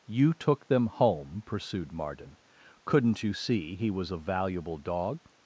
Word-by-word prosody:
"You 135 +9 +4
took 145 -3 +1
them 125 -4 +5
home?" 100 - +1
pursued 100 -6 -5
Marden. 75 -4 -8 0.5
"Couldn't 120 -8 +4
you 105 -2 0
see 95 -9 -1
he 110 +2 -1
was 95 -2 -3
a 90 - -3
valuable 90 -1 -3
dog?" 90 - -3
95 Hz, 155 wpm, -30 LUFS, 85-115 Hz, 0.5 s, them